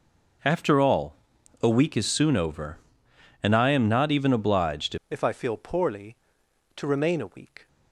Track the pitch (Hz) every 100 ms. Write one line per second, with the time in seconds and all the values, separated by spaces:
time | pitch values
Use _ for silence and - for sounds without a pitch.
0 | _ _ _ _ 139 170 - 143 139 92
1 | 73 _ _ _ _ _ 117 117 156 123
2 | 101 - 151 117 82 73 76 78 _ _
3 | _ _ - _ 104 110 127 143 110 113
4 | 151 143 139 120 107 98 82 76 - 85
5 | _ 143 127 - 127 107 - 175 170 101
6 | 104 - _ _ _ _ _ - 147 143
7 | 156 170 101 - - - _ _ _